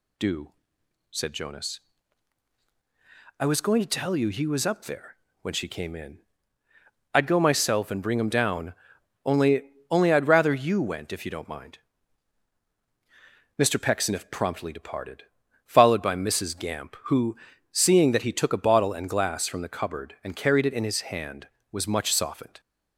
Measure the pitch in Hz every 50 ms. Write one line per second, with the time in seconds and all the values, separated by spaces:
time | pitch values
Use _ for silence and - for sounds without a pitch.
0 | _ _ _ _ 113 101 87 76 73 - _ _ _ _ _ _ _ _ _ _
1 | _ _ - - - 78 73 - 82 73 71 69 - - - - _ _ _ _
2 | _ _ _ _ _ _ _ _ _ _ _ _ _ _ _ _ _ _ _ _
3 | _ _ - - - - _ _ 135 143 151 - - 202 214 233 202 - - -
4 | 139 175 190 151 117 107 95 123 151 151 147 135 131 185 214 - - - 67 -
5 | - - - _ _ _ _ _ _ 92 87 - - 85 - - 90 82 82 82
6 | 76 69 76 - _ _ _ _ _ _ _ _ _ _ _ _ _ _ _ _
7 | _ _ - 139 143 143 170 175 170 151 139 - - - 113 107 101 - 104 98
8 | 92 110 117 117 113 110 113 120 120 107 90 85 82 85 - _ _ _ _ _
9 | _ _ _ _ _ 131 139 143 139 139 139 131 - - _ - _ _ 165 175
10 | 180 170 160 147 139 143 160 165 156 151 143 131 131 156 202 202 139 98 82 76
11 | 73 - 95 - - 95 82 80 76 78 78 73 64 - - _ _ _ _ _
12 | _ _ _ _ _ _ _ _ _ _ _ _ _ _ _ _ _ _ _ _
13 | _ _ _ - - - _ _ _ _ _ - 143 - - 131 - - 113 -
14 | - - 101 90 - _ - - 110 104 101 - - 82 80 - _ - - 67
15 | 65 65 65 - - _ _ _ _ _ _ _ _ _ - 127 117 117 117 104
16 | 95 98 90 90 95 107 - - 98 85 82 90 90 85 82 73 69 - - -
17 | - - 143 127 120 117 113 - - - _ _ _ _ _ - - 180 185 180
18 | 160 135 117 113 - 120 - - - - - 98 - 110 113 113 101 98 95 82
19 | 92 90 95 101 98 92 82 82 - - - 90 87 82 - - - 90 82 71
20 | 67 67 - _ - 98 87 - - 143 143 139 135 139 127 120 110 107 101 -
21 | - - 98 85 78 71 69 69 - _ _ _ _ _ - 101 87 104 107 107
22 | - - - - 90 71 - - - - _ - _ _ _ _ _ _ _